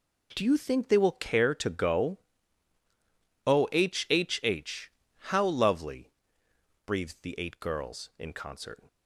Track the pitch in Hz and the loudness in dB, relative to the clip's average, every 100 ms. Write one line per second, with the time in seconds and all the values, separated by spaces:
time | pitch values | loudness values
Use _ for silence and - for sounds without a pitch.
0 | _ _ _ - 214 294 - 262 240 208 | _ _ _ -4 2 2 2 -2 4 6
1 | 190 - - 113 120 151 107 82 87 85 | 6 0 0 4 4 2 -4 0 2 2
2 | 135 196 _ _ _ _ _ _ _ _ | 0 -4 _ _ _ _ _ _ _ _
3 | _ _ _ _ 131 143 135 160 185 - | _ _ _ _ 0 2 2 0 0 -2
4 | - 165 180 - 117 85 - - - _ | 0 0 0 -4 -2 -4 -6 -14 -14 _
5 | _ _ - 190 196 143 110 85 78 65 | _ _ -4 -2 0 4 2 2 -6 -12
6 | - _ _ _ _ _ _ _ - 98 | -18 _ _ _ _ _ _ _ -6 -4
7 | 82 - 90 80 87 - 85 78 64 - | -4 -10 -10 -8 -8 -8 -6 -6 -6 -12
8 | - _ - - 76 71 - - _ _ | -16 _ -12 -10 -14 -12 -16 -16 _ _